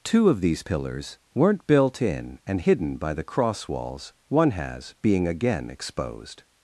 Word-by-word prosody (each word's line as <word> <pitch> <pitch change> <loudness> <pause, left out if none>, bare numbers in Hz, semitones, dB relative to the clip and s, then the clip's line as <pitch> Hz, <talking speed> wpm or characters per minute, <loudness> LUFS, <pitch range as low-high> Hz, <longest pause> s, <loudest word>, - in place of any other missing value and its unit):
Two 225 -3 +6
of 110 - +2
these 85 -5 0
pillars 70 +1 -6 0.2
weren't 180 - +3
built 140 -2 +5
in 65 - -3
and 95 -1 -2
hidden 85 - +2
by 75 0 -4
the - - -6
cross - - -1
walls; 60 +2 -8 0.2
one 155 +2 +5
has 65 - -9
being 95 -5 +3
again 85 - -1
exposed. - - -9
90 Hz, 165 wpm, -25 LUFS, -, 0.2 s, Two